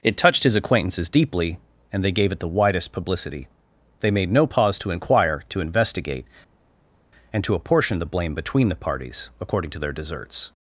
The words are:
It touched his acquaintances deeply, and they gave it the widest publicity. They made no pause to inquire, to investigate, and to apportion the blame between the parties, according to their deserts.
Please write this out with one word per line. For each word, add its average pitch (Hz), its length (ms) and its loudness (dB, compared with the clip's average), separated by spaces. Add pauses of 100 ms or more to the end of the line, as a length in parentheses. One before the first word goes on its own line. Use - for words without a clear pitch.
It 113 160 0
touched - 280 4
his 117 100 6
acquaintances 92 560 0
deeply, 87 480 0 (340)
and 98 100 -2
they 98 80 2
gave 98 200 2
it 92 80 -6
the 87 80 -6
widest 92 440 2
publicity. 82 560 -6 (520)
They 107 120 2
made 95 200 0
no 143 160 4
pause 104 320 2
to 98 120 -4
inquire, 82 580 2
to 98 120 -4
investigate, 80 640 -2 (1080)
and 104 120 -2
to 104 100 0
apportion 120 440 2
the 82 60 -4
blame 85 300 -4
between 117 340 2
the 82 60 0
parties, 65 540 -6 (120)
according 92 300 -4
to 78 80 -12
their 73 140 -4
deserts. 78 680 -8